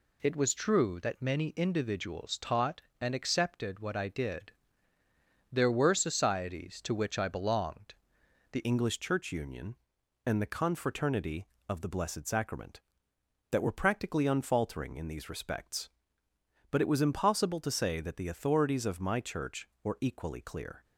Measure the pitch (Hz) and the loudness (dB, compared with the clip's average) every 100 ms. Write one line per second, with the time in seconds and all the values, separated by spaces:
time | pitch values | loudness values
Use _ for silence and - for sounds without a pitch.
0 | _ _ 143 147 139 - - 208 110 87 | _ _ -2 2 0 0 2 4 4 0
1 | 117 - 127 143 156 - 180 170 120 98 | -6 -2 0 0 0 0 0 0 0 -2
2 | 98 80 - - - 120 123 - _ _ | -4 -8 -8 -8 0 2 2 -2 _ _
3 | 123 127 - - 175 - 107 98 104 104 | -4 -2 0 2 0 -2 -8 -4 -4 -2
4 | 98 - 120 82 - _ _ _ _ _ | -2 -2 -2 -4 -10 _ _ _ _ _
5 | _ _ _ _ _ 127 123 120 151 190 | _ _ _ _ _ 4 4 6 6 4
6 | 165 - 120 95 90 87 85 - - 110 | 0 2 2 2 -2 -6 -10 -10 -2 0
7 | 104 - 95 92 101 113 82 - - - | 2 0 -2 0 0 2 0 -8 -20 -20
8 | _ _ _ _ _ 139 120 120 117 - | _ _ _ _ _ -4 2 2 2 0
9 | - 185 - 82 71 62 90 123 _ _ | -2 -2 -2 -6 -6 -8 -10 -12 _ _
10 | _ _ - 107 104 - 165 170 147 - | _ _ 0 2 0 0 0 0 -2 0
11 | 147 120 82 80 - _ - 92 87 90 | 0 0 -2 -6 -8 _ -8 -6 -4 -2
12 | 82 82 - 110 110 67 50 - _ _ | -4 -4 -2 -2 -2 -8 -12 -18 _ _
13 | _ _ _ _ _ 110 - - 190 208 | _ _ _ _ _ 2 2 2 0 0
14 | 190 160 139 135 - 120 113 - 64 64 | -2 2 2 2 2 2 2 -4 -6 -6
15 | 80 78 - 78 - - - - - _ | -6 -8 -8 -10 -6 -6 -6 -10 -10 _
16 | _ _ _ _ _ _ _ 139 - 143 | _ _ _ _ _ _ _ 0 2 4
17 | 147 139 196 214 190 175 147 - 101 80 | 2 4 2 4 0 0 -4 0 0 0
18 | 82 - 87 85 139 156 147 135 113 87 | -4 -4 -6 -2 2 4 4 2 0 -2
19 | 92 117 - 82 65 - - _ 104 - | -2 -2 -4 -6 -6 -8 -16 _ -6 -2
20 | 131 - 82 65 - 80 50 - _ | -2 -2 -8 -6 -8 -8 -8 -12 _